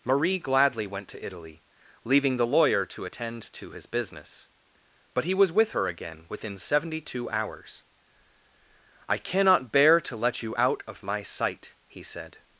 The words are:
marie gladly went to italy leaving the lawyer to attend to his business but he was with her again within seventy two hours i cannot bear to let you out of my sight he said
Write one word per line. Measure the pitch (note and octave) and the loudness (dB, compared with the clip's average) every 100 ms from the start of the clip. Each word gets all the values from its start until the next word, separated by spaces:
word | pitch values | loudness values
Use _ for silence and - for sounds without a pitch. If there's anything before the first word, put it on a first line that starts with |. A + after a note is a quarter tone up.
marie | A#2+ C#3 E3 F#3+ | 2 2 2 0
gladly | C#3 C3 C#3 A2+ G#2 | 2 4 4 2 -4
went | G2 G2+ | -4 -8
to | - | -10
italy | G#2 F2+ E2 D#2 _ _ - - | -8 -8 -10 -14 _ _ -20 -14
leaving | A#2 C#3 C3+ B2+ | 2 4 4 2
the | A#2+ | 4
lawyer | D3 D3 G#2 F#2 | 6 6 4 0
to | - | -6
attend | F#2 - A#2 A#2 - | -8 -6 -6 -6 -12
to | - F#2 | -12 -12
his | F2 - | -12 -4
business | A#2+ A2 D#2+ - - - _ _ _ _ _ _ | -4 -4 -10 -14 -18 -18 _ _ _ _ _ _
but | - D3+ | -4 -2
he | |
was | F#3+ F#3+ | 4 4
with | E3+ A3 | 4 2
her | A#2 F#2+ | 2 0
again | E2+ F2 D#2+ E2 | -2 -10 -10 -10
within | G#2+ G#2+ G2 | -8 -8 -8
seventy | - D3 E3 D#3 | 0 0 0 -8
two | D#3 B2+ B2 | -6 -6 -4
hours | A2 G#2 D#2 - - _ _ _ _ _ _ _ _ _ _ _ _ - | -4 -4 -8 -14 -18 _ _ _ _ _ _ _ _ _ _ _ _ -4
i | G#2 | -4
cannot | - F#3 G3 F3 B2 | 0 2 4 4 4
bear | C#3 D3 E3 | 4 6 6
to | - A2+ | 2 -2
let | A#2+ - | -2 -2
you | A2 A2 | -6 0
out | B2+ C#3+ - | 0 0 -6
of | G2 | -10
my | G2+ G#2 | -4 -4
sight | G2+ - A2+ F#2+ - _ _ | -6 -4 -4 -4 -16 _ _
he | F#2 | -14
said | - - E2 - _ | -10 -10 -12 -16 _